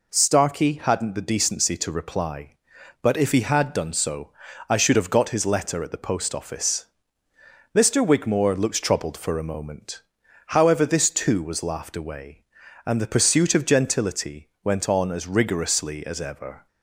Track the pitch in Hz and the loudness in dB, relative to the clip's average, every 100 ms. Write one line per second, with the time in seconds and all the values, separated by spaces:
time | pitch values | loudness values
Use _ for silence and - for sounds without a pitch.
0 | _ - - 147 143 - 151 151 - 113 | _ 0 4 4 4 2 -2 0 0 0
1 | 113 101 98 110 - - - 85 - 80 | 0 -4 -4 -2 -2 -2 -2 -2 -4 -6
2 | - 95 82 73 73 _ _ - - _ | -4 -4 -4 -6 -14 _ _ -20 -20 _
3 | 120 147 143 135 110 147 139 101 80 82 | 0 2 2 2 2 0 0 -4 -4 -4
4 | - 73 73 _ - - - 113 - 117 | -4 -6 -12 _ -20 -20 -2 0 4 4
5 | 90 120 - 110 98 101 - 87 76 - | 4 2 2 -2 -2 -2 -4 -8 -8 -10
6 | - 92 - 71 - - - - - _ | -4 -4 -4 -6 -10 -6 -4 -4 -8 _
7 | _ _ _ _ - _ _ 196 226 277 | _ _ _ _ -20 _ _ 4 4 2
8 | 214 143 113 101 101 95 98 - - 92 | 4 4 4 2 2 2 -2 -2 0 0
9 | 82 - - 80 78 78 76 73 - - | 0 -8 -6 -4 -4 -8 -10 -14 -16 -18
10 | _ _ _ _ - 156 165 151 151 165 | _ _ _ _ 0 4 6 4 2 2
11 | - - - 101 80 82 85 80 - 87 | 2 0 2 0 0 -6 -6 -6 -8 -10
12 | 78 73 69 73 _ _ - - - 117 | -8 -10 -14 -20 _ _ -20 -12 -4 -2
13 | 107 120 - 156 170 170 139 135 131 - | 0 2 4 4 4 2 4 2 4 -2
14 | 98 - - 73 - _ 101 98 - 95 | -2 -4 -10 -12 -18 _ -2 -2 0 0
15 | 92 87 90 101 113 87 82 - 76 76 | 0 -6 0 0 2 -2 -2 -2 -4 -10
16 | 73 85 73 69 65 67 _ _ | -10 -8 -8 -10 -14 -16 _ _